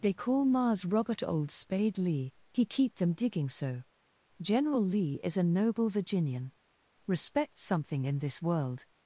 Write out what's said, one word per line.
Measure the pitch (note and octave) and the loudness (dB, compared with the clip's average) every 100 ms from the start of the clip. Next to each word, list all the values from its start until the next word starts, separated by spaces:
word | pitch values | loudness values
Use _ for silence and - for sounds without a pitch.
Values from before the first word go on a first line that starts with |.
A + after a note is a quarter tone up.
"They | G#3 | -2
call | F#3 B3 C4+ | -2 0 2
Mars | C4+ B3+ B3 G#3 | 4 4 2 0
Robert | F3 G#3+ A#3 A3+ | 0 0 0 -2
'Old | - E3 D3 | 0 -2 0
Spade | - - F#3+ G#3+ F#3+ | -4 -4 0 0 0
Lee.' | F3+ D3 C3 - - | 0 0 -4 -10 -6
He | - | -2
keep | A#3 - C4 | 0 2 0
them | - F3 | 2 0
digging | E3+ A#3+ E3+ C#3 | 2 -2 0 -2
so." | - C3+ B2+ - _ _ _ _ - | -2 -4 -6 -10 _ _ _ _ -8
"General | F3 A3+ D4+ C4+ | 0 2 2 2
Lee | F#3+ G#3 D#3+ C#3 | 2 2 0 -2
is | F3+ F#3 | -2 2
a | |
noble | F3 F3 A3 A3 A3+ | 2 4 2 2 0
Virginian. | G3+ F#3 F#3+ D3+ B2 C3 _ _ _ _ _ | 0 -2 0 0 -2 -8 _ _ _ _ _
Respect | - F3+ - C#4+ D4 - | -2 -2 0 -2 -2 -4
something | - F3 D3 C#3+ | 0 0 0 -4
in | C3+ C#3+ | -2 -2
this | C#3+ - | -4 -4
world. | E3 E3 C3 B2 - _ | -2 0 -2 -6 -12 _